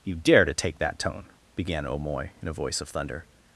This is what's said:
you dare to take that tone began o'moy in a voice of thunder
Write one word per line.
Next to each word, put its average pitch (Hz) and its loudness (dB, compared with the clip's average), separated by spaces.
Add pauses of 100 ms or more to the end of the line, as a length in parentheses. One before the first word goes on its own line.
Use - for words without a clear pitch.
you 92 -4
dare 98 8
to 76 -2
take - -4
that - -2
tone - -6 (300)
began 85 -4
o'moy 71 -4 (100)
in - -8
a 82 -6
voice 71 -4
of 76 -10
thunder 73 -8 (300)